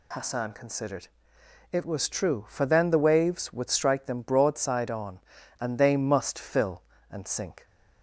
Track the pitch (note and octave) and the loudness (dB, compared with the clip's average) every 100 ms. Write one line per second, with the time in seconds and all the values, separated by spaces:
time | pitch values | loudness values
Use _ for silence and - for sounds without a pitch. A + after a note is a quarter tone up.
0 | _ C3+ - B2+ A2 - A2+ - G#2+ F#2+ | _ -10 -6 -4 -4 -8 -12 -8 -8 -8
1 | - _ _ _ - - _ F3 E3 D#3 | -14 _ _ _ -20 -20 _ -6 -2 -4
2 | - - F#3+ A#2+ - - C3+ D#3+ E3+ D#3+ | -4 -2 -2 -2 -6 -4 2 4 4 4
3 | D3+ D#3+ E3 F3 - A#2 B2 - C#3 C3+ | 6 6 4 -2 -10 -8 -4 0 2 0
4 | - B2 A#2+ C3 D3 D3 - B2 A#2 A2 | -2 -8 2 4 4 2 -4 -2 -2 -6
5 | G2+ F2+ _ - - _ B2 A#2+ C#3+ C#3+ | -8 -12 _ -20 -20 _ -6 4 4 4
6 | C3+ C#3 - - - C#3 G2+ E2+ _ _ | 2 2 0 -12 -4 0 0 -4 _ _
7 | _ G#2 F#2+ - F#2 - _ _ _ _ | _ -14 -8 -8 -8 -14 _ _ _ _